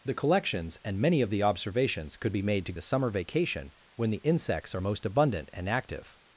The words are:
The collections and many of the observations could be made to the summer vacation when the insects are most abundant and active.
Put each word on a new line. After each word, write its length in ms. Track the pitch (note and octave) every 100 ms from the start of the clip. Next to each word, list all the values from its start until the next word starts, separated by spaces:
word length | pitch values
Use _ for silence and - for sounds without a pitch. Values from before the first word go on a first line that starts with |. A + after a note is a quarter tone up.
The 120 | -
collections 640 | B2+ C#3+ F#3+ - F#2 E2 -
and 140 | G#2+ G2
many 240 | C#3+ E3
of 80 | A2
the 140 | G2+
observations 720 | G2+ G2 G#2 G#2+ C3 - D#2 -
could 140 | A2
be 100 | G2
made 240 | G2+ G2+
to 80 | F#2 F2+
the 60 |
summer 280 | - C3+ B2+
vacation 640 | G2+ F2 D#3+ F3 D#2+ C#2 - - -
when 140 | A2+
the 80 | G#2+
insects 540 | D3 E3 - E2 -
are 80 | F#2
most 280 | F#2+ G#2 G#2
abundant 420 | A2 D3 F#2 C#2+
and 160 | - F#2
active. 500 | B2 - D2+ - - -